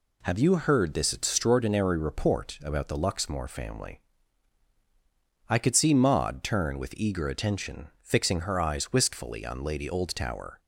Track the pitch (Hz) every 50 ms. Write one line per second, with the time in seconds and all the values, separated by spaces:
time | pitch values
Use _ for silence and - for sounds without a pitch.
0 | _ _ _ _ - - 87 104 135 180 190 165 - - 147 123 92 78 71 80
1 | 78 - - - - - - - - 117 120 127 117 107 104 104 98 92 90 80
2 | 78 76 - - - 170 104 58 - - - - - 73 73 73 71 - 71 71
3 | 82 95 - - - - 76 67 62 - - - 60 55 55 52 50 50 - _
4 | _ _ _ _ _ _ _ _ _ _ _ _ _ _ _ _ _ _ _ _
5 | _ _ _ _ _ _ _ _ _ - 110 117 - 131 120 - - 160 151 131
6 | 127 135 135 85 60 53 65 64 - - 123 101 82 71 67 67 65 - - -
7 | 107 107 95 90 76 69 65 - - 104 101 95 - - 67 62 - - _ _
8 | _ - - 120 - - 98 82 85 104 95 90 82 78 73 71 - - - 131
9 | - - - - - 58 58 53 53 58 62 64 69 76 78 71 73 69 87 90
10 | 92 85 - - - 62 58 50 50 50 - _ _